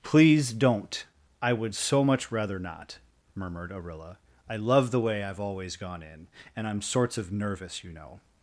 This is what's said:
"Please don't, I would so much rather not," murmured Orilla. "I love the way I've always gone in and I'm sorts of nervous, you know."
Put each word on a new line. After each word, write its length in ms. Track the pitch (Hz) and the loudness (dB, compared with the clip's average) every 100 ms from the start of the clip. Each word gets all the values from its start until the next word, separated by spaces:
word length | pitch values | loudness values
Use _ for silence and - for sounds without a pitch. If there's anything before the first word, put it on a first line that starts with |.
"Please 500 | - 151 160 151 131 | 6 8 8 8 2
don't, 520 | 113 131 107 92 - - _ _ _ | 2 4 4 -2 -12 -12 _ _ _
I 120 | 120 | 0
would 220 | 117 113 | 0 -2
so 280 | 95 - 139 | -4 2 4
much 280 | 139 131 - | 4 2 0
rather 280 | 113 104 95 | -4 -2 -4
not," 400 | 90 82 - - _ _ _ | -8 -10 -16 -20 _ _ _
murmured 360 | - 92 85 87 | -8 -8 -8 -10
Orilla. 460 | 95 85 78 80 92 _ _ - | -10 -10 -12 -14 -18 _ _ -8
"I 80 | 113 | -4
love 340 | 107 135 127 | 4 4 6
the 100 | 123 | 2
way 220 | 113 104 | 2 -2
I've 160 | 98 95 | -4 -6
always 380 | 101 95 92 - | -6 -6 -8 -10
gone 260 | 92 85 | -10 -10
in 240 | 78 80 87 - - - | -14 -18 -20 -20 -14 -6
and 100 | 107 | -4
I'm 140 | 104 | -4
sorts 360 | - 127 120 - | 0 0 0 -2
of 140 | 90 | -6
nervous, 520 | 101 104 95 92 - | -4 -4 -6 -10 -12
you 100 | 90 | -14
know." 280 | 80 73 92 _ _ | -16 -16 -20 _ _